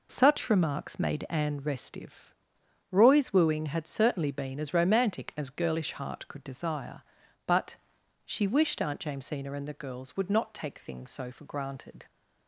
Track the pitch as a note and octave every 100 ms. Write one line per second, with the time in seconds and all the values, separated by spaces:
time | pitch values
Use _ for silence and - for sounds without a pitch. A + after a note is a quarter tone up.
0 | _ - C#4 D4 - G3 D#3+ C#3 - -
1 | D#3 D3+ - D#3+ D3+ C#3+ C#3+ C3+ - -
2 | - - - _ _ _ _ _ _ F#3
3 | A#3+ D4 C4+ F#3+ D#3+ D#3 D#3 D#3+ - -
4 | A3 - D3 C3+ C3+ C3+ D3+ E3+ F3 A3
5 | B3 - A#2+ - C3+ - E3+ D#3+ D#3 -
6 | C3+ C3 - C#3 - B2+ E3+ D3+ B2+ -
7 | _ _ _ _ - F3+ - - _ _
8 | _ _ - - G3+ B3+ D#4+ - D#3+ C#3+
9 | D#3 C#3 - C#3 C#3 C#3+ C#3+ D3 C3+ B2+
10 | C3 - F3+ G#3 A#3 - D#3 - - B2+
11 | B2+ - B2+ - C#3 C#3+ C#3 C3+ - -
12 | - _ _ _